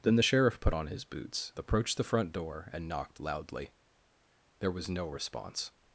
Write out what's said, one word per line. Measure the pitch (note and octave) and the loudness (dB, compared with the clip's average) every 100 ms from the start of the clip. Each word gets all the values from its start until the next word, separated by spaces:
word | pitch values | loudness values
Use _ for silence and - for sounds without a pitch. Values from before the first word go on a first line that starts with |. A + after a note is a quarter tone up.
Then | A#2 | 6
the | A#2 | 6
sheriff | A#2 C3 B2+ - | 6 6 4 4
put | - | 2
on | D#2 D#2 | 2 -4
his | D2 | -8
boots, | - - - - - - | -8 -10 -6 -8 -8 -10
approached | - A2 - - | 0 2 2 -2
the | |
front | A#2+ A#2 F2+ | 2 2 2
door, | E2 D#2+ D2+ - | -4 -6 -8 -10
and | E2+ E2 | -8 -6
knocked | D2+ C2+ - | -6 -6 -6
loudly. | D2+ D2+ - A#1+ D#2 _ _ _ _ _ _ _ _ _ | -4 -4 -6 -8 -10 _ _ _ _ _ _ _ _ _
There | G2 | -2
was | F2+ F2 | -2 -2
no | F2+ E2+ | -2 -2
response. | E2 - A2+ F#2+ - - _ _ | -6 -8 -8 -8 -8 -10 _ _